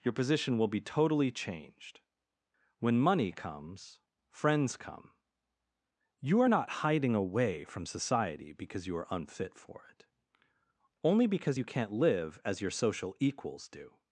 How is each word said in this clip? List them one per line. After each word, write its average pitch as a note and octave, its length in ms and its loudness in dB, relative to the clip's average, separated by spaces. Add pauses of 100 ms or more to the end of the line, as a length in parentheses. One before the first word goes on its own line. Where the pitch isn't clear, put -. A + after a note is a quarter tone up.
'Your A#2+ 100 0
position C3 440 0
will A2 100 4
be G#2 140 -2
totally D3+ 500 2
changed. - 680 -10 (800)
When A#2+ 200 2
money C#3+ 320 4
comes, D#2+ 680 -12 (300)
friends D3+ 460 2
come. - 360 -16 (1080)
You F3+ 220 2
are B3+ 80 6
not F#3+ 360 2
hiding C#3+ 320 4
away F#2+ 500 0
from F2 200 -8
Society E2+ 680 -2
because F#2+ 340 -10
you F2 80 -2
are E2+ 140 -6
unfit F2+ 460 -6
for - 360 -20
it, - 140 -20 (960)
only G#3 220 6
because E3 340 0
you B2+ 60 -2
can't G#2+ 280 -4
live G#2 520 0
as G2+ 180 -4
your F#2 100 -2
social G2 480 -2
equals C3+ 480 -4
do. - 300 -18 (140)